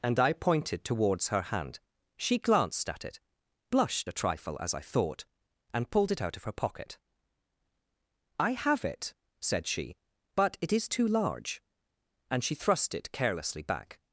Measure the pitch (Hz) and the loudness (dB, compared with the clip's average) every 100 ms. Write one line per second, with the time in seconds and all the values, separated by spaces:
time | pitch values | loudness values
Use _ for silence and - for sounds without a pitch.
0 | 123 120 131 165 - 160 151 87 - 113 | 2 4 4 4 2 2 2 -6 -2 2
1 | 104 92 - 101 - 101 69 - _ _ | 4 4 2 0 0 -4 -4 -10 _ _
2 | _ - - 247 - 202 92 - - - | _ -8 0 0 4 4 4 -2 -6 -6
3 | - - _ _ _ _ _ 262 226 - | -10 -14 _ _ _ _ _ 2 2 -2
4 | - - 95 80 - 71 87 71 - 131 | -4 -2 -2 -2 -6 -6 -6 -6 -2 0
5 | 85 71 - _ _ _ _ 117 120 208 | 0 -2 -16 _ _ _ _ -6 0 2
6 | 202 196 87 - 113 - 104 - - - | 2 0 -4 -4 -10 -4 -4 -4 -14 -14
7 | _ _ _ _ _ _ _ _ _ _ | _ _ _ _ _ _ _ _ _ _
8 | _ _ _ - 180 254 294 294 82 - | _ _ _ -2 -2 0 2 2 0 -4
9 | - - _ _ - 87 80 - 64 - | -10 -12 _ _ -2 -2 -2 -4 -4 -10
10 | _ _ _ - 196 - 165 220 - - | _ _ _ 0 0 0 0 0 0 0
11 | 226 220 170 62 - - _ _ _ _ | 2 2 0 -4 -8 -10 _ _ _ _
12 | _ _ _ 127 - 151 - 185 - - | _ _ _ -2 0 0 2 2 0 -4
13 | - - 123 87 - 80 76 85 - - | -6 -2 0 0 -4 -8 -4 -6 -6 -20
14 | _ | _